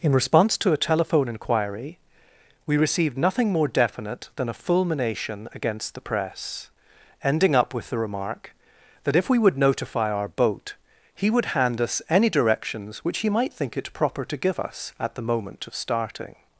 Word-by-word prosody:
In 150 -4 +3
response 160 - +5
to 190 -6 +3
a - - +3
telephone 160 -3 +2
inquiry, 115 - -3 0.7
we 150 - +1
received 150 -2 +2
nothing 195 - +2
more 160 -4 +2
definite 120 -2 -1
than 130 -3 -3
a - - -3
fulmination 125 - -1
against 110 -1 -4
the 130 - -10
Press, 100 -6 -5 0.6
ending 155 +5 +4
up 125 0 +3
with 120 - -6
the 125 - -4
remark 100 -3 -5 0.5
that 140 +1 +1
if 175 - +4
we 250 - +5
would 200 -10 +5
notify 135 -5 +1
our 100 0 -2
boat - - -1 0.4
he 205 +2 +1
would 240 -1 +2
hand 125 -4 +1
us 120 - 0
any 200 +7 +6
directions 110 - 0
which 170 - -3
he 220 - +1
might 240 +8 +1
think - - -6
it - - -6
proper - - -1
to - - -5
give 185 -3 -1
us - - -6
at - - -4
the 120 - -7
moment 115 -4 -3
of - - -16
starting. 115 -1 -4
135 Hz, 175 wpm, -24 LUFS, 115-170 Hz, 0.7 s, any